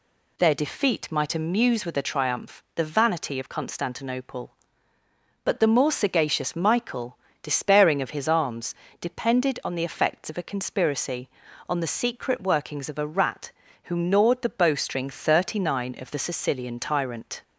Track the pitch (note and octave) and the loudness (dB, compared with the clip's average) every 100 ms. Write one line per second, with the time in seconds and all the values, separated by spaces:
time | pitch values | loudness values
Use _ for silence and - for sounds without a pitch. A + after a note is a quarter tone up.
0 | _ _ _ _ F3 C#3+ D3 - C#4 G#3+ | _ _ _ _ 0 2 -4 0 0 0
1 | - D#3 D3+ D#3+ D#3+ F#3+ B3 A3+ E3+ C#3+ | -4 -4 -2 -2 -2 2 2 2 0 -4
2 | - D3 C3 B2 - - _ - D#3 D#3+ | -2 -2 0 -2 -8 -20 _ -4 0 2
3 | G#3 F3 - C3+ - - C3 - C3 B2 | 2 0 -4 -6 -6 -6 -6 -4 -6 -4
4 | C3+ B2+ - B2+ A#2+ _ _ _ _ _ | -6 -6 -6 -10 -10 _ _ _ _ _
5 | _ _ _ _ - - A3 A3+ D4 - | _ _ _ _ -4 4 4 6 4 2
6 | G3 E3+ D#3 - C3 E3 F#3+ A#3+ - C3 | 2 2 2 0 -4 0 2 2 0 -8
7 | A#2+ - _ _ - - - G3+ F3+ C#3+ | -8 -12 _ _ -4 -2 6 8 8 4
8 | C3 D3+ C#3 E3 C3+ A2+ - - - _ | -2 -4 0 2 0 -4 -8 -10 -20 _
9 | F3 - A3+ B3 C4+ A#3+ F3+ F3 E3 - | -8 -2 2 4 2 -2 -6 -4 -4 0
10 | - - - E3 - G3+ - - E3 C#3 | -2 -2 -8 -8 -6 -6 -4 0 0 0
11 | - B2 C3 _ - - - E3+ E3 - | -4 -6 -8 _ -20 -20 -4 -2 -2 -2
12 | B3 A#3+ - - F#3+ D#3 - D3 C3+ D3 | -2 -4 -4 -2 0 0 0 -8 -6 -6
13 | D3+ E3+ C#3 - - _ _ _ - E3+ | -4 0 0 -2 -18 _ _ _ -6 -2
14 | E3+ G3+ A3 B3+ A3+ - E3+ C#3+ - C3+ | 2 4 4 4 -2 2 2 2 -2 -4
15 | C3+ - - D#3 - G#3+ F3 C3 B2 - | -6 -4 2 2 2 -2 0 0 -4 -8
16 | B2+ D3 - E3+ - C3 B2 A#2+ - D3 | -8 -6 -4 -2 -2 -2 -4 -6 -2 -2
17 | C3 A#2 - - _ | -2 -6 -10 -14 _